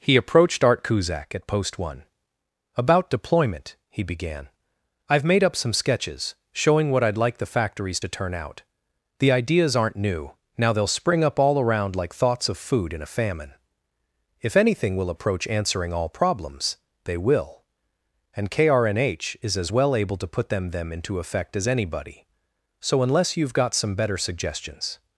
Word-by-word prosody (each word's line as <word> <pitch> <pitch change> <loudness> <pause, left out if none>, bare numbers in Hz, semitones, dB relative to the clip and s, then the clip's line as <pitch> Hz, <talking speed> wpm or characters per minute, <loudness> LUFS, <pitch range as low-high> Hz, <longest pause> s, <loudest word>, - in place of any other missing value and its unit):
He 140 - +5
approached 165 +6 +5
Art 120 -2 +5
Kuzak 85 -9 -2
at - - -9
Post 100 -3 -3
One. 75 -8 -8 0.7
"About 165 +9 +4
deployment," 160 - 0
he - - -7
began. 85 -6 -8 0.6
"I've 145 0 +4
made 185 +4 +5
up 185 - +3
some 115 - -1
sketches, - - -1 0.2
showing 155 -1 +3
what 130 -2 +3
I'd 110 -1 +1
like 120 +1 +1
the - - -7
factories 100 -6 -2
to - - -4
turn 95 -2 -6
out. 80 -7 -10 0.6
The 135 -1 +5
ideas 145 +4 +3
aren't 110 -4 +1
new 90 -8 -4 0.3
now 115 0 +3
they'll 105 -2 +1
spring 170 -2 +2
up 150 - +1
all 140 +1 +5
around 105 -6 0
like 90 -1 -5
thoughts 125 -1 +1
of - - -4
food 110 - -2
in 80 - -9
a 75 - -12
famine. 85 - -4 0.9
If - - -1
anything 195 - +3
will 95 -1 -2
approach 90 +1 -3
answering 100 -5 -1
all 85 -1 -3
problems, 80 - -1 0.3
they 85 - -4
will. 85 - 0 0.7
And 100 -1 -5
K 155 +4 +4
R 125 -5 +5
N 105 0 -1
H 135 +1 -1
is 105 -5 -1
as 90 +2 -4
well 135 +3 +3
able 100 -2 -2
to 95 - -6
put 120 +7 -5
them 90 -4 -4
them 85 -2 -6
into 85 +3 -6
effect 95 +4 -6
as 100 - -1
anybody... 120 -8 -3 0.5
So 135 -2 +1
unless 165 +9 +2
you've 150 -7 -2
got 125 -5 +2
some 105 -3 0
better 100 -2 -2
suggestions?" 85 0 -5
110 Hz, 180 wpm, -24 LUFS, 90-135 Hz, 0.9 s, He